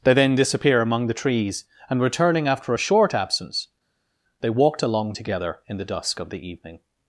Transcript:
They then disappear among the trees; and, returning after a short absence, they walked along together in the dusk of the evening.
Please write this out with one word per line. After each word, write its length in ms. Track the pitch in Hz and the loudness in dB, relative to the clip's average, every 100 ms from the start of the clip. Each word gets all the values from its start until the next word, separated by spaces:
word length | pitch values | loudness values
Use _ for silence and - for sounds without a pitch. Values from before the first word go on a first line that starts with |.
They 100 | 131 | 6
then 220 | 127 135 | 6 4
disappear 460 | 131 131 - 143 123 | 4 2 2 2 4
among 260 | 113 117 120 | 2 0 -2
the 60 | |
trees; 520 | 113 143 120 101 95 _ _ - | -2 -2 0 -2 -4 _ _ -6
and, 120 | 131 | 0
returning 460 | 127 - 175 165 143 | 0 2 2 2 0
after 260 | 131 - | -2 -2
a 60 | 117 | -4
short 360 | - 208 202 | 2 4 4
absence, 540 | 110 95 - 87 - - _ _ _ _ _ _ _ | 0 -2 -6 -6 -10 -12 _ _ _ _ _ _ _
they 100 | 117 | -2
walked 320 | 113 147 151 | 2 2 2
along 320 | 127 110 107 | -2 -2 -4
together 480 | 101 110 95 87 - - | -8 -6 -4 -4 -8 -10
in 100 | 101 | -8
the 80 | 95 | -6
dusk 340 | 92 - - | -6 -6 -8
of 100 | 85 | -10
the 160 | 98 90 | -10 -12
evening. 320 | 85 - 85 _ _ | -14 -16 -20 _ _